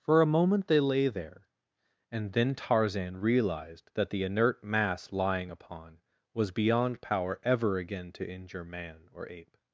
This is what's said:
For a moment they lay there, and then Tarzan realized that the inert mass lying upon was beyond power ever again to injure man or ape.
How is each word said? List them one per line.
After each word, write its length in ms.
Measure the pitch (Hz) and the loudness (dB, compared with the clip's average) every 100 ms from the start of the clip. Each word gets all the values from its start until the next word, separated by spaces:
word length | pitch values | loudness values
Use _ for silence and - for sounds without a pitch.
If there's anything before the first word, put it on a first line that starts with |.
For 200 | - 160 | 4 4
a 40 | |
moment 420 | 156 160 180 202 185 | 6 4 4 2 2
they 120 | 151 | 2
lay 280 | 139 135 139 | 4 2 0
there, 400 | 104 78 - _ _ _ _ _ _ _ | -2 -10 -14 _ _ _ _ _ _ _
and 240 | 117 104 | -6 -2
then 220 | 107 120 | 0 0
Tarzan 640 | 139 - 113 110 98 90 92 | -2 0 2 2 0 -6 -2
realized 760 | 107 127 104 80 82 82 _ | 2 4 2 -2 -8 -16 _
that 160 | - 101 | -4 -2
the 140 | 101 | 0
inert 400 | 95 101 117 - | -2 2 0 0
mass 480 | 104 110 104 90 - | -4 0 0 -2 -6
lying 400 | 95 95 95 90 | -2 0 -2 -6
upon 500 | 90 - 85 82 80 _ _ _ | -14 -14 -16 -16 -20 _ _ _
was 180 | 117 101 | -4 -2
beyond 500 | 98 110 117 123 120 | 0 2 2 0 -4
power 380 | - 101 90 95 | -4 -2 -2 -2
ever 340 | 127 123 113 95 | 0 2 2 -2
again 340 | 90 95 90 | -4 -8 -10
to 160 | - 92 | -10 -10
injure 340 | 92 92 92 | -8 -10 -12
man 460 | 85 87 85 80 82 | -10 -10 -12 -16 -20
or 160 | 85 87 | -14 -14
ape. 300 | 87 82 _ _ | -14 -18 _ _